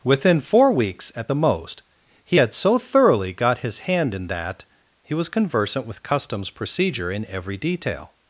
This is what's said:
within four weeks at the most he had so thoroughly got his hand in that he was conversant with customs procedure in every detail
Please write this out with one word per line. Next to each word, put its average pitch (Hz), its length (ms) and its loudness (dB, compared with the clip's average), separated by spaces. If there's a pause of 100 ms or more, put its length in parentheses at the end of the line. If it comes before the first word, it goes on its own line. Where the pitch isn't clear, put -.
within 139 380 4
four 254 300 4
weeks 110 440 -2
at 117 140 -8
the 139 80 0
most 135 460 -2 (420)
he 175 140 2
had 123 180 4
so 226 260 2
thoroughly 127 520 2
got 120 280 0
his 113 200 -6
hand 165 340 -2
in 92 140 -6
that 87 380 -6 (380)
he - 100 -8
was 165 160 -2
conversant 131 560 -2
with 110 160 -12
customs 107 480 -4
procedure 107 640 -4
in 104 140 -4
every 95 300 -8
detail 98 600 -6 (140)